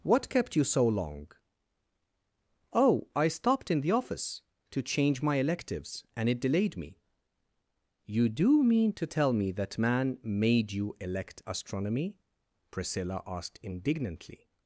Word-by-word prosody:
What 235 +9 +3
kept 250 -6 +1
you 150 - +5
so 125 -2 +4
long?" 75 -9 -3 1.4
"Oh, - - +5
I 150 +2 +4
stopped 205 +12 0
in 160 -5 +2
the 160 +6 +1
office 240 +4 -2 0.3
to - - -2
change 145 -2 +1
my 150 -1 +2
electives, 155 +6 -3
and 115 0 -1
it 120 0 +1
delayed 165 +12 +1
me." 75 -4 -11 1.1
"You 115 +3 +2
do 235 - +5
mean 225 -3 +5
to 170 - -4
tell 150 -5 +1
me 100 -4 +1
that 100 +3 -5
man 125 +3 +1
made 110 +1 +2
you 100 +1 -4
elect 95 0 -7
astronomy?" 125 - -4 0.5
Priscilla 95 0 -4
asked 90 -2 -9
indignantly. 100 - -5
125 Hz, 140 wpm, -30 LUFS, 100-160 Hz, 1.4 s, you